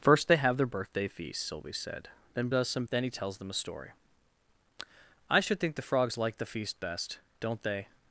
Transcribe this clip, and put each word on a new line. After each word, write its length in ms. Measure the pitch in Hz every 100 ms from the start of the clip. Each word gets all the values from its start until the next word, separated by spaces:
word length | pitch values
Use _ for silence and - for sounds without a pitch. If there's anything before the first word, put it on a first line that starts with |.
"First 260 | - 147 -
they 100 | 165
have 200 | 131 127
their 80 |
Birthday 420 | 131 98 95 - 98
Feast," 400 | - 80 - -
Sylvie 260 | 78 76
said: 360 | - - - - - _
"then 160 | - 120
Does 180 | 127 123
some; 160 | 131 120
Then 140 | 123
he 80 | 127
tells 260 | - 98 95
them 140 | 95
a 20 |
Story." 380 | 92 - 78 - - _ _ _ _ _ _ _ - - - - _ _
"I 100 | 185
should 200 | - 202
think 160 | 165
the 80 | 147
Frogs 340 | - 135 123 120
like 220 | 113 -
the 80 | 110
Feast 340 | 113 107 -
best. 400 | 90 87 - - _ _
Don't 200 | 113 113
they?" 280 | 107 101 98 _ _